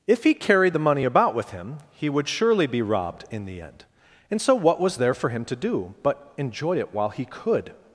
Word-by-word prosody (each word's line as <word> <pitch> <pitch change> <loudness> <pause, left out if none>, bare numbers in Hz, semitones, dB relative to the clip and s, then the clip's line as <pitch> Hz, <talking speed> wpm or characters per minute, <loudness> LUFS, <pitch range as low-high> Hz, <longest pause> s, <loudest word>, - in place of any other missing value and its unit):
If 230 - +3
he 315 - +6
carried 190 - +4
the 155 - -1
money 145 -3 +2
about 125 - +4
with - - -4
him, 105 - -12
he 150 - -4
would 145 +1 -1
surely 220 -8 +3
be 120 -3 -2
robbed 105 -6 -3
in 110 -3 -9
the 95 -2 -12
end; 80 -3 -19 0.4
and 215 +1 -2
so 265 - +5
what 170 -9 +3
was 185 0 0
there 125 0 +2
for 135 +3 -3
him 115 -1 -6
to 130 - -6
do 95 -6 -4
but 140 0 -2
enjoy 145 +5 -3
it - - -5
while 105 0 -1
he 125 +5 -8
could? - - -3
140 Hz, 235 wpm, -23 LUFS, 110-175 Hz, 0.4 s, he